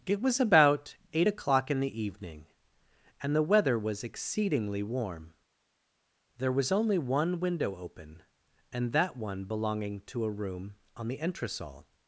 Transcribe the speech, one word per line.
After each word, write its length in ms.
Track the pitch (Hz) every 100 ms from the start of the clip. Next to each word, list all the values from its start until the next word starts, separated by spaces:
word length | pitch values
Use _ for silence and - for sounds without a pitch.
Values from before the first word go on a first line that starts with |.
| -
It 120 | 202
was 200 | 254 247
about 560 | 233 170 147 147 - - _
eight 160 | 160 170
o'clock 420 | - - 135 131
in 120 | 135
the 200 | 135 113
evening, 440 | 104 85 90 78 76 _ _ _ _ _ _ _
and 140 | 143
the 80 | 151
weather 340 | 156 214 156 117
was 240 | 107 104
exceedingly 800 | 117 - - - 202 143 104 101
warm; 520 | 104 127 104 80 80 _ _ _ _ _ _ _ _ _ _ -
there 160 | 131
was 180 | 131 127
only 260 | 196 226 190
one 440 | 127 135 170 175
window 340 | 180 175 117
open, 480 | 90 90 - 78 80 _ _ _ _ _
and 220 | 123 123
that 240 | 139 180 127
one 260 | 107 95
belonging 560 | 98 107 110 107 104 101 -
to 160 | 120
a 80 | 110
room 440 | 104 101 92 98 - _
on 140 | - 113
the 80 | 131
entresol. 680 | 165 175 110 - 78 69 - _